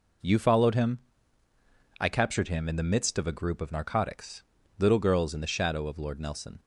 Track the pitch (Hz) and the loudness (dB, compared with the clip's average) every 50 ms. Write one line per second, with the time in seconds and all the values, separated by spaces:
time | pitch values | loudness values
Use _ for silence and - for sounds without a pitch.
0 | _ _ _ _ - 87 101 110 - 120 113 113 120 117 113 123 117 117 123 120 | _ _ _ _ 0 2 2 4 6 4 6 6 6 4 4 2 0 0 -2 -4
1 | _ _ _ _ _ _ _ _ _ _ _ _ _ _ _ _ _ _ _ - | _ _ _ _ _ _ _ _ _ _ _ _ _ _ _ _ _ _ _ -4
2 | - 87 - 120 113 - - - 92 - 87 80 80 82 80 82 82 85 98 123 | -4 0 2 0 0 0 0 -4 -2 0 -2 -2 -2 -2 -2 -2 0 0 0 0
3 | - - - - 80 85 80 - - 87 82 - 82 76 80 78 80 - - 113 | 0 -2 -4 -2 -4 -4 -6 -4 -4 -4 -4 -4 -6 -6 -6 -6 -6 -2 -2 -2
4 | 101 - - - - - - - _ _ _ _ _ _ _ - 95 104 113 110 | -2 -2 -6 -14 -18 -18 -20 -20 _ _ _ _ _ _ _ 2 4 4 4 4
5 | 95 95 92 87 85 76 78 76 78 - - - 90 85 78 78 76 73 73 78 | 4 4 4 4 2 0 -2 -6 -4 -4 -2 -2 -2 -2 -2 -2 -4 -6 -6 -6
6 | 76 73 71 71 78 76 76 - - - - - _ | -6 -6 -6 -6 -6 -8 -8 -8 -12 -14 -16 -18 _